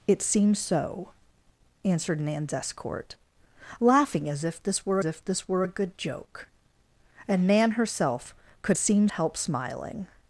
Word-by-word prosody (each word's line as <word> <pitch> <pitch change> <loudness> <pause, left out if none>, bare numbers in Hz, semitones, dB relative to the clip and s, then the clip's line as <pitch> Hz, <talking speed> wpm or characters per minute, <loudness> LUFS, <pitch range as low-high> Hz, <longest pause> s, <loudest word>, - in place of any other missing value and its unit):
"It 200 -3 +3
seems 210 -1 +4
so," - - -3 0.7
answered 170 -3 0
Nan's 150 0 -4
escort, - - -7 0.6
laughing 245 - +5
as 145 +1 -4
if 165 0 -4
this 195 -2 -1
were 195 0 +1
if 160 0 -5
this 190 -1 -3
were 185 0 0
a 185 +2 -3
good 195 -2 -4
joke; - - -9 0.8
and 185 -3 +2
Nan 220 +3 +6
herself 225 -1 -1 0.3
could - - +2
seems 210 -1 +4
help 160 -5 -2
smiling. - - -5
190 Hz, 140 wpm, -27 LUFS, 165-210 Hz, 0.8 s, Nan